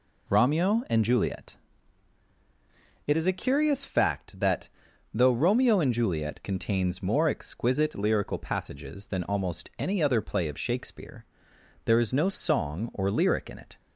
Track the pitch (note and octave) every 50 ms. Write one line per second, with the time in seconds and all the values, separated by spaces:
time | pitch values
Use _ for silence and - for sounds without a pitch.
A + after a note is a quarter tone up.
0 | _ _ _ _ _ - G2+ G#2 A#2+ C3+ D3+ D#3+ F3 F#3+ G#3+ A#3 B3 - A#2 A2
1 | G#2+ A2+ B2 A2+ F2 C#2+ - - - - - _ _ _ _ _ _ _ _ _
2 | _ _ _ _ _ _ _ _ _ _ _ _ _ _ _ _ _ _ _ _
3 | _ - D3 E3 D#3+ F3+ F#3 - - B3+ C4 D4 D4+ D4+ C#4+ - - - - A#2+
4 | G#2 E2+ C#2+ - _ - - F#2+ G2+ F#2+ F#2 - - - _ - - - _ _
5 | _ _ - A2 B2 C3 B2 A#2 C#3+ F3+ G#3+ B3 C4 B3 A3 F#3+ D#3 C3 A2+ A#2
6 | A#2+ G2+ E2+ D#2 D2+ D2 - - - - G2 F2+ - - G2+ F#2+ F#2 F2+ F2 -
7 | - F#2 A2 C#3+ E3 D3+ A2+ - - - - - - B2 B2+ D3 D3+ D3+ - A2
8 | G2+ G#2+ A2 G#2 G2+ - F#2+ F2 - - A2 G2 - - D2 C#2 D2 C#2 - F#2+
9 | - - G2 F#2 - - G#2 G2+ F#2+ F2+ E2+ - - - _ - C3 E3+ G#3 G3
10 | D#3 C3+ C3 A2+ - - - G2 E2+ D2+ C#2+ - - - B2 B2+ - - - -
11 | - - - A2+ - _ _ _ _ _ - - - - _ - _ - A2+ A#2+
12 | A#2+ - B2 C#3 E3 F#3+ - - - - D3+ A#2 E2 C#2+ D2+ E2+ A2 - - -
13 | F#2+ G2 G2+ C3+ F3+ F#3+ A2+ D2 - - - - - - - _ _ _ _